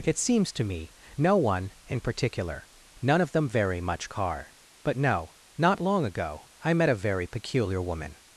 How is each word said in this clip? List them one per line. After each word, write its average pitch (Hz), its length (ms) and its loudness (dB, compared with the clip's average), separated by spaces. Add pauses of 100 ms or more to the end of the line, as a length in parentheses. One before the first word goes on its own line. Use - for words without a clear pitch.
It 156 140 0
seems 226 360 2
to 131 100 -2
me, 85 300 -6 (220)
no 175 220 4
one 98 360 2 (140)
in 127 140 -4
particular, 92 680 -4 (340)
none 143 200 4
of 165 120 -2
them 156 140 2
very 98 340 2
much; 87 280 -4
car 87 460 -6 (280)
but 143 140 -2
no, 113 380 -2 (240)
not 180 200 4
long 180 280 0
ago, 82 420 -6 (160)
I 160 100 2
met 165 140 4
a 131 60 4
very 95 320 0
peculiar 95 560 -2
woman. 80 360 -6 (180)